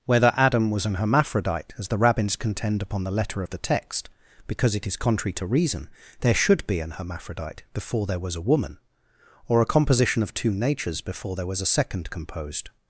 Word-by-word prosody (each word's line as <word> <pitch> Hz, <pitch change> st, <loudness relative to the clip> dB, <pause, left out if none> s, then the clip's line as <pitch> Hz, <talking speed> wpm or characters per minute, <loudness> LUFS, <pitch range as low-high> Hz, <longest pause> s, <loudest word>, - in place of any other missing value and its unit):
Whether 120 Hz, -1 st, +6 dB
Adam 120 Hz, -4 st, +4 dB
was 105 Hz, 0 st, -1 dB
an 105 Hz, -, -1 dB
Hermaphrodite, 110 Hz, +10 st, +1 dB
as 100 Hz, -3 st, -7 dB
the 110 Hz, -, 0 dB
Rabbins 110 Hz, -3 st, +3 dB
contend 105 Hz, -1 st, -2 dB
upon 100 Hz, -1 st, -4 dB
the 95 Hz, -, -4 dB
Letter 100 Hz, -1 st, -2 dB
of 90 Hz, -, -6 dB
the -, -, -8 dB
Text, -, -, -2 dB, 0.4 s
because 115 Hz, -4 st, +1 dB
it 105 Hz, -, -6 dB
is 100 Hz, -2 st, -2 dB
contrary 110 Hz, -5 st, 0 dB
to 90 Hz, -, -5 dB
reason, 145 Hz, -, 0 dB, 0.3 s
there 120 Hz, -2 st, +4 dB
should 200 Hz, -1 st, +4 dB
be 95 Hz, -5 st, -1 dB
an 80 Hz, 0 st, -7 dB
Hermaphrodite 85 Hz, -1 st, -9 dB
before 110 Hz, -3 st, -3 dB
there 95 Hz, -2 st, -3 dB
was 90 Hz, -1 st, -5 dB
a 85 Hz, +1 st, -8 dB
Woman; 140 Hz, +3 st, +2 dB, 0.7 s
or 115 Hz, -1 st, +5 dB
a -, -, -1 dB
composition 130 Hz, -6 st, +4 dB
of 105 Hz, -, -3 dB
two 115 Hz, -, 0 dB
Natures 100 Hz, -, -1 dB
before 95 Hz, 0 st, -7 dB
there 90 Hz, -1 st, -4 dB
was 95 Hz, +1 st, -2 dB
a 95 Hz, -, +3 dB
second 85 Hz, -6 st, 0 dB
composed. 75 Hz, -2 st, -7 dB
105 Hz, 200 wpm, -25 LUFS, 95-120 Hz, 0.7 s, Whether